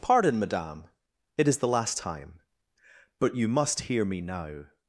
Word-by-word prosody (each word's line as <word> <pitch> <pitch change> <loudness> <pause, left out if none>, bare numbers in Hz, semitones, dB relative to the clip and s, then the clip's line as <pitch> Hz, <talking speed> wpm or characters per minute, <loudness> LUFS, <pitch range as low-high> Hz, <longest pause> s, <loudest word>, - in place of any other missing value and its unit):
"Pardon, 250 - +5
madame; 80 -6 -4 0.5
it 155 -1 +4
is 145 - +5
the 125 - 0
last 115 -3 +1
time. - - -9 0.8
But - - +1
you 115 -2 +1
must 145 +4 +2
hear 115 -5 0
me 95 -2 -4
now." 80 -5 -9
110 Hz, 160 wpm, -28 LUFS, 90-130 Hz, 0.8 s, Pardon